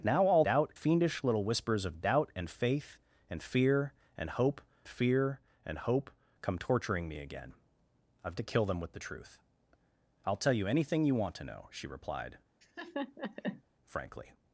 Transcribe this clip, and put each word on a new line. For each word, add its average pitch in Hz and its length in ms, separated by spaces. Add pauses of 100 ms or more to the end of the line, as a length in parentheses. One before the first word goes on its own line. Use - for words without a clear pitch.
Now 143 220
all 175 200
doubt 139 300
fiendish 165 520
little 110 200
whispers 110 400
of 80 160
doubt 120 340
and 87 140
faith 135 500 (300)
and 90 140
fear 139 500 (240)
and - 140
hope 135 300 (280)
fear 135 520 (240)
and 78 140
hope 127 320 (320)
come 92 160
torturing 95 500
me 78 100
again. 69 360 (680)
I've 90 120
to - 60
kill 110 240
them 90 140
with 82 120
the - 80
truth." - 400 (840)
"I'll 98 100
tell 135 180
you 101 140
anything 156 380
you 139 100
want 101 220
to 71 80
know," 53 260
she - 160
replied, 67 520 (1500)
frankly. - 480 (200)